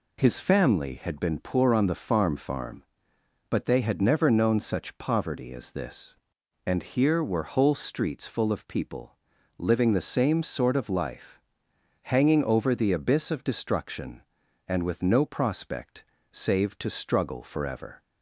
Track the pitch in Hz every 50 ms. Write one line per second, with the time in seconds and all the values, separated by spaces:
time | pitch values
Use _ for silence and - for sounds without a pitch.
0 | _ _ _ - 135 123 - - - - 190 202 190 143 104 82 71 69 64 -
1 | - 90 78 69 - 85 78 71 _ - - 127 131 127 117 110 104 90 85 -
2 | - - 123 110 101 85 73 69 - - 69 65 62 58 57 - _ _ _ _
3 | _ _ _ _ _ _ _ _ _ _ - 107 - - 123 131 113 113 101 -
4 | 98 110 147 156 160 143 113 110 110 110 110 107 - - 113 85 - - - _
5 | - - 123 107 90 85 73 - 64 62 64 62 - - _ 71 64 60 - -
6 | - - - _ _ _ _ _ _ _ _ _ _ 98 90 90 - - - 120
7 | 127 147 160 170 160 110 90 82 78 - - 131 135 147 147 - - - - -
8 | 113 82 69 - - - - - 110 107 107 92 - - - 98 78 _ - 62
9 | 60 - _ _ _ _ _ _ _ _ _ - - 90 117 117 123 117 104 92
10 | - - - 127 123 147 160 165 156 - - - 123 123 127 139 120 - 95 90
11 | 80 67 58 - - - - _ _ _ _ _ _ _ _ _ _ _ _ _
12 | _ - 131 131 143 151 156 151 - - 113 113 104 135 123 117 117 101 90 80
13 | 69 - 135 156 - - 165 131 _ - 120 - - - 107 82 - - - -
14 | 71 64 60 60 _ _ _ _ _ _ _ _ _ - 92 92 87 90 85 _
15 | - 92 107 131 151 - - - 135 110 92 - - _ 69 60 - _ _ -
16 | _ _ _ _ _ _ - - - - 101 95 101 101 - _ - - - -
17 | - - 123 104 87 65 65 60 62 - - 76 73 69 65 62 - 53 - -
18 | _ _ _ _